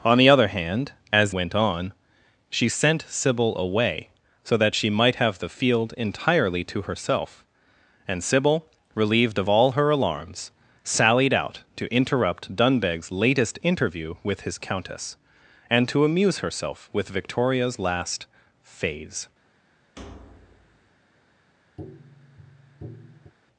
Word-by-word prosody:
On 115 +2 +5
the 130 +2 +9
other 140 -2 +8
hand, 100 +8 -4 0.2
as 105 -1 +5
went 90 -1 -4
on, 100 -3 0 0.6
she 120 - +1
sent 155 +5 +1
Sybil 120 -4 0
away, 100 +6 -1 0.3
so 115 - +1
that 105 -1 +3
she 110 - +1
might 120 +4 +4
have 110 -6 0
the 90 - -7
field 115 -1 -1
entirely 105 - 0
to - - -7
herself, - - -4 0.6
and 90 -3 -5
Sybil, 145 - +2 0.3
relieved 110 +1 +2
of 100 - -1
all 110 +6 +5
her 145 +2 +1
alarms, 145 -4 -2 0.3
sallied 125 +4 +4
out - - -2
to - - -7
interrupt 110 -5 0
Dunbeg's 115 -9 +1
latest 120 +8 +1
interview 100 - -2
with 100 -2 -4
his - - -7
Countess, - - -8 0.5
and 120 +1 +4
to 145 +3 +2
amuse 175 +4 +2
herself - - -7
with - - -3
Victoria's 125 -1 -2
last 90 -2 -4 0.3
"phase." - - -8
115 Hz, 115 wpm, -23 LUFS, 100-130 Hz, 0.6 s, the